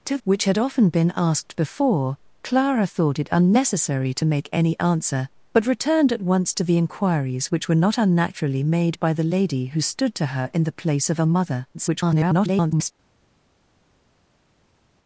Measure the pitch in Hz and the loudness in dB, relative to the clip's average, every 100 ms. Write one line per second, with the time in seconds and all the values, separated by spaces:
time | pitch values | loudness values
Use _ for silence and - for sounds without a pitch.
0 | - 269 - 202 196 196 262 - 196 165 | -6 -6 0 0 2 0 0 2 4 4
1 | 165 - 170 156 - - 156 - 277 170 | 0 2 0 0 -4 -6 -6 0 0 0
2 | 131 139 - _ - 254 269 254 190 - | -2 -6 -14 _ -2 0 2 0 -2 0
3 | 156 139 147 175 180 226 269 190 - 135 | 0 0 0 2 4 4 2 -2 -2 -2
4 | 131 127 156 147 - - 165 165 175 165 | -2 -2 0 0 -2 0 0 0 0 0
5 | - 135 131 - _ 220 220 254 285 320 | -2 -4 -4 -12 _ 0 0 -2 0 2
6 | 277 214 180 185 180 - 175 170 165 - | 2 0 0 0 0 -2 0 2 2 0
7 | 196 160 131 127 - 165 - 160 185 220 | 0 0 -2 -4 -2 -4 2 2 2 2
8 | 202 170 170 - 147 135 147 170 170 165 | 2 2 0 -2 -2 0 0 0 0 0
9 | 165 160 160 185 196 131 127 151 147 - | -2 0 0 0 0 -2 -2 -2 -4 -2
10 | 262 - 147 139 127 175 160 - 165 143 | -4 -2 -4 -2 -4 -2 -2 -2 -2 -2
11 | - 160 160 175 180 127 127 - - 156 | 0 0 2 2 0 -6 -8 -8 -4 -2
12 | 175 156 165 170 170 190 165 160 - _ | 0 2 2 2 2 0 2 0 -4 _
13 | _ _ _ _ _ _ _ _ _ _ | _ _ _ _ _ _ _ _ _ _
14 | _ _ _ _ _ _ _ _ _ _ | _ _ _ _ _ _ _ _ _ _